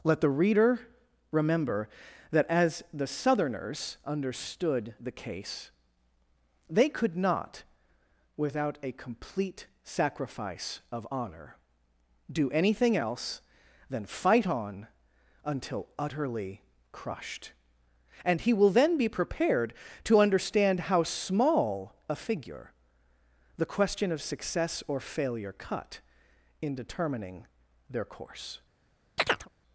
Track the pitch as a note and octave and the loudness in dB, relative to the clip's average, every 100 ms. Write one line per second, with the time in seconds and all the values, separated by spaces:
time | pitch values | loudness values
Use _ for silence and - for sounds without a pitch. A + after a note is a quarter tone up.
0 | E3 D3+ D3 C#3 G3 G#3+ A3+ B3 - _ | 2 4 4 4 4 6 6 4 -4 _
1 | _ _ _ D#3 D3+ E3 C#3 G#2 G#2+ - | _ _ _ 2 4 2 2 -2 -4 -12
2 | - - - D#3 - E3+ E3+ C#3+ - D3 | -20 -20 0 0 4 4 4 0 -12 -6
3 | C#3 - B3+ A#3+ D3 G2+ G#2 D3+ - - | -4 0 2 4 2 -2 -6 -8 -10 -10
4 | - D3 C3 A#2+ - - E3+ B2+ A2 A2 | -6 -4 -4 -6 -10 -2 0 0 -2 -8
5 | B2 - A#2+ F#2 - - - _ _ _ | -10 -8 -8 -8 -8 -12 -14 _ _ _
6 | _ _ _ _ _ _ _ E3 D4 - | _ _ _ _ _ _ _ 2 2 2
7 | A3+ E3 F#3 C3 - - - _ _ _ | -2 0 0 0 -4 -14 -20 _ _ _
8 | _ _ _ - D3 C#3+ D3 C#3+ C3+ - | _ _ _ -4 -4 -2 -4 -4 -10 -10
9 | - A#2 - - G3 - - _ - - | -12 -12 -8 -4 -4 -6 -20 _ -8 0
10 | D3 - C3+ - G#2 E2 - - _ A#2+ | 0 -2 -8 -6 -8 -8 -10 -12 _ -10
11 | G#2+ C3+ A2 D#2+ D2 - _ _ _ _ | -6 -6 -6 -10 -18 -20 _ _ _ _
12 | _ _ - D3+ C#3 D#3 G3 G#3 A#3+ G3 | _ _ -6 0 2 4 2 2 2 2
13 | A2+ B2 - - _ _ _ _ - B2 | -2 -6 -10 -12 _ _ _ _ -10 -8
14 | G2+ - F#3 A#3 F#3+ C3+ G#2 G2+ G#2 _ | -8 -2 4 4 4 -2 -4 -10 -16 _
15 | _ _ _ _ D3 C#3 - A#2 - - | _ _ _ _ -6 -6 -4 -8 -6 -6
16 | D3 C#3 C#3 A#2 F#2+ F#2+ _ _ _ - | -6 -4 -4 -4 -6 -10 _ _ _ -12
17 | A#2 - - - - _ _ _ _ _ | -10 -10 -12 -14 -16 _ _ _ _ _
18 | _ - F3+ E3+ A#3 G#3 G3+ G3 D#4 E4 | _ -6 -2 2 2 6 8 8 4 4
19 | A3+ - E3+ - E4 C#3+ A#2 - - - | 0 0 -4 0 2 2 0 -6 -20 -14
20 | - G#3+ G#3 F#3+ - G#3 G3 F#3 - F#3 | 6 6 8 4 2 2 4 2 2 2
21 | D#3+ - - F#3+ C#4 D4+ A#2+ G2 F#2+ _ | 2 -4 -2 2 4 4 2 -2 -8 _
22 | - D3 - G3+ G2 C#2 - _ _ _ | -8 -6 -2 -4 -4 -14 -16 _ _ _
23 | _ _ _ _ _ - D#3+ - G3+ - | _ _ _ _ _ -4 -2 0 0 0
24 | F#3+ D#3 - C#3+ - F3 E3 - - C#3 | -2 -2 -6 -8 -4 -4 -4 -6 -6 -6
25 | - - C3+ A#2 G2 - - G#3 - - | -4 -4 -2 -2 -8 -10 -8 -8 -8 -20
26 | _ _ _ _ _ _ D3+ B2+ A#2 - | _ _ _ _ _ _ -6 -6 -8 -4
27 | D#3+ B2+ F#2 F#2 - _ _ _ _ B2 | -2 -2 -6 -12 -18 _ _ _ _ -6
28 | G2+ - - - - - _ _ _ _ | -6 -10 -16 -14 -16 -16 _ _ _ _
29 | _ - - - - _ _ | _ -2 0 -2 -4 _ _